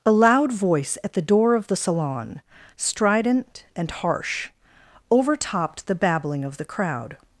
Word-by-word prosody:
A 220 - +5
loud 230 +6 +6
voice 175 - 0
at 205 - -6
the 190 - 0
door 210 +7 +4
of 225 -4 0
the 195 - 0
salon, 145 - -3 0.3
strident 240 +4 +1
and 170 -2 -5
harsh, - - -3 0.6
overtopped 235 - +1
the 195 - -1
babbling 160 -6 -1
of 140 0 -9
the 155 - -8
crowd. - - -5
195 Hz, 145 wpm, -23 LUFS, 155-230 Hz, 0.6 s, loud